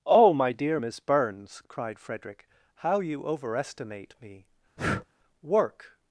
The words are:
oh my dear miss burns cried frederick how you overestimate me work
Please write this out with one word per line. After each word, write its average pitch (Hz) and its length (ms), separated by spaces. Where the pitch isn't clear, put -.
oh 202 280
my 131 180
dear 147 280
miss 117 240
burns 107 680
cried 113 320
frederick - 480
how 190 280
you 156 240
overestimate 123 960
me 98 260
work 165 560